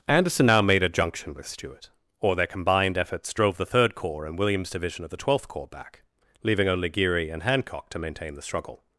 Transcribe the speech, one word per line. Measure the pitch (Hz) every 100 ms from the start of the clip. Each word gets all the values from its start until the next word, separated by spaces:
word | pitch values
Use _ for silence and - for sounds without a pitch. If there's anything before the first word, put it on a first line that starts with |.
| -
Anderson | 151 180 - 127
now | 110
made | 98 95
a | 90
junction | - 85 - -
with | 71 -
Stuart, | - 67 - - _ _ _
or | 104 90
their | 87
combined | 98 90 95 95 90
efforts | 87 90 -
drove | - 104 92
the | -
Third | 123 117 -
Corps | 90 78 78
and | 85
Williams' | 104 98 92
division | 92 85 -
of | 82
the | -
Twelfth | - 139 -
Corps | 76 69
back, | 69 - - _ _ _ _
leaving | 110 101 95
only | 92 87
Geary | 101 92 87 80
and | 80
Hancock | 98 135 - 71 _
to | 85
maintain | 80 76 80
the | 71
struggle. | - 85 - - _